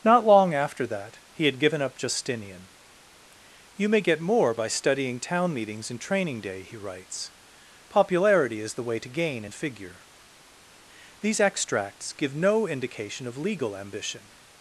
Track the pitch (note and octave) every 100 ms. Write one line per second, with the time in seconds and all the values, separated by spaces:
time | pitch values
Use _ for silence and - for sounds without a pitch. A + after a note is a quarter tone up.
0 | G#3+ A#3+ A3 G3+ F#3+ C#3+ D3 - A#2 G#2
1 | G#2 - - - D3+ B2+ D3 D3+ C3+ -
2 | B2+ - - A#2+ G2+ F#2 F#2 - - -
3 | - - - - - - - - G#3 A3
4 | F3 D#3 E3+ A#3 C3+ A2+ A2 - D3 C#3
5 | C3 B2 - F3 F3+ C3+ G#2+ G#2+ A2 A#2+
6 | - G3 F3+ A#2 G2 F#2+ F#2 A2+ G2+ F#2
7 | F#2 - - - - - - - - G#3+
8 | F#3+ F3 G#3 F#3+ B2+ G#2+ A2 - A#2+ A2+
9 | B2 B2+ E3 B2 G#2 - D#3 G#2+ F#2 F2+
10 | - - - - - - - - - -
11 | - - G#3 G#3+ G#3 - - A#2 G2+ -
12 | - - C#3 C#3+ F#3+ A3 G3 C#3 B2+ -
13 | G#2 - B2+ B2+ F3+ F#3+ A#2+ G2 G2+ G#2
14 | - A2+ - - - -